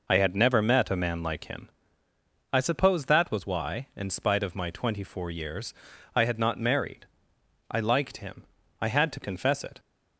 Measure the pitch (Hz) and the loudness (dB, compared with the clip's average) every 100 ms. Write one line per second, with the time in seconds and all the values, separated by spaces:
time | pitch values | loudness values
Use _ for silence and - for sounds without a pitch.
0 | _ 98 95 98 123 123 110 127 - 92 | _ 4 4 2 4 4 4 2 2 0
1 | 87 85 82 80 - - - _ _ _ | 0 -2 -4 -6 -8 -14 -14 _ _ _
2 | _ _ _ _ _ 131 - 160 190 175 | _ _ _ _ _ 0 0 2 4 2
3 | 135 156 175 104 - 90 71 101 127 - | 2 2 4 -4 -2 -4 -2 -6 -10 -8
4 | 98 - 107 101 98 98 87 - 120 98 | -6 -2 0 2 0 -4 -6 -4 -4 -4
5 | 95 98 87 82 78 85 117 - - - | -8 -8 -6 -6 -6 -8 -10 -16 -20 -20
6 | - 127 117 113 117 - 117 135 92 - | -2 0 0 2 0 2 0 0 -2 -10
7 | - _ _ _ _ _ _ 113 110 131 | -20 _ _ _ _ _ _ -2 2 0
8 | 143 - 101 - - _ _ _ 113 127 | 0 -10 -12 -14 -20 _ _ _ 0 2
9 | 156 - - 92 131 143 - - _ _ | 0 -2 -8 -2 0 -2 -6 -14 _ _
10 | _ | _